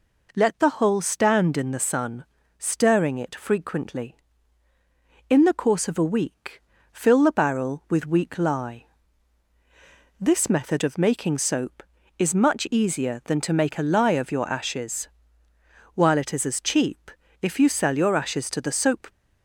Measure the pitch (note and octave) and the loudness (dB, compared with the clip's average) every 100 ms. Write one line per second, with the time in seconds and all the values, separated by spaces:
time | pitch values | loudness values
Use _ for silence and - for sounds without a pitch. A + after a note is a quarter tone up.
0 | _ _ _ - A3 - D#4 - G#3+ G3+ | _ _ _ 0 0 2 0 2 0 0
1 | - - G#3+ A3 F3 C#3+ C3 C3 - C#3 | -4 0 2 4 2 0 -4 -4 -4 -4
2 | A#2+ A#2 - _ _ _ - - A3+ A3 | -6 -10 -18 _ _ _ -8 0 2 4
3 | D#3 B2+ A#2+ - - G#3 - D#3+ - C3 | 2 -2 -8 -12 -4 -4 -2 -6 -6 -10
4 | A#2+ _ _ _ _ _ _ _ _ _ | -12 _ _ _ _ _ _ _ _ _
5 | _ _ _ C4+ E4+ E4+ A#3 G3+ - F3 | _ _ _ 6 6 4 0 0 -2 -2
6 | D#3+ A3 D#3+ _ - - _ _ _ - | 0 0 -4 _ -20 -20 _ _ _ -2
7 | - B3+ D4+ A#3+ D3 C3 C3 C#3+ _ E3 | 4 6 4 2 0 0 -4 -6 _ -2
8 | D3+ E3+ F3 - E3+ C3+ A#2+ A#2 _ _ | 0 -2 -2 -2 -2 -2 -6 -14 _ _
9 | _ _ _ _ _ _ _ _ - _ | _ _ _ _ _ _ _ _ -20 _
10 | _ _ F#3+ F4+ - E3+ - D3+ D3 - | _ _ 0 0 2 -2 0 -2 -2 0
11 | F#3 A#3+ F3 C#3+ - C3 B2+ - - _ | 0 0 -2 -2 -2 -4 -6 -12 -20 _
12 | _ _ E3+ F#3 C4+ - - A#3 G#3+ D3+ | _ _ 0 2 2 0 -4 -2 -2 -2
13 | B2+ A#2+ - D3+ - D#3+ D#3 - D3+ G3 | -4 -6 -4 -2 0 0 0 -2 0 2
14 | A#3 D3+ B2+ C#3+ B2 B2+ - C3+ A#2 - | 2 0 -2 -4 -4 -6 -6 -8 -8 -10
15 | - _ _ _ _ _ _ _ _ - | -12 _ _ _ _ _ _ _ _ 2
16 | E3 D3+ C3+ D3 C#3 - - D#4 F#3+ - | 4 4 -2 -4 -4 -4 0 0 0 -4
17 | - - _ _ F#3 - C#4 - D3+ C#3 | -20 -20 _ _ -6 2 2 2 0 2
18 | G3 F3+ - D3 - - C#3+ - C4+ B3+ | 0 0 -2 -6 -6 -6 -6 -2 0 -2
19 | - _ _ _ | -10 _ _ _